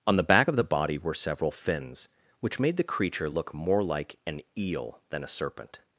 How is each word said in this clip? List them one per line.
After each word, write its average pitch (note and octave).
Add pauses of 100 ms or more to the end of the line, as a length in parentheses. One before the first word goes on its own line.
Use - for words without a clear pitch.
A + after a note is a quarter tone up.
On G#2
the F#2
back G2
of D#3
the A#2+
body D2+
were D#2+
several D2+
fins, C#2+ (320)
which -
made D#3
the F3
creature D#2+
look D#2
more F#2
like D2+ (100)
an D2+ (160)
eel D2+ (120)
than C#2+
a C2
serpent. - (200)